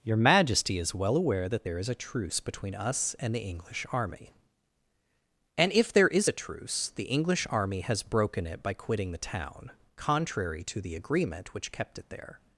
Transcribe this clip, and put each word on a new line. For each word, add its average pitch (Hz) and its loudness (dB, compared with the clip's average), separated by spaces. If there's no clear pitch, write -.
"Your 110 2
majesty 117 6
is 85 -2
well 98 2
aware 110 2
that 104 -2
there 85 -4
is 95 -4
a 123 -2
truce - -4
between - -8
us 107 -2
and 113 -2
the 120 -2
English 92 -8
army." 113 -4
"And 175 4
if 220 4
there 196 8
is 202 4
a - 4
truce - -6
the - -6
English 160 0
army 98 0
has 104 0
broken 107 2
it 82 -8
by 98 -2
quitting 98 -2
the 82 -6
town, - -8
contrary 95 0
to - -6
the 87 -6
agreement 92 -2
which - -8
kept - -6
it - -14
there. - -14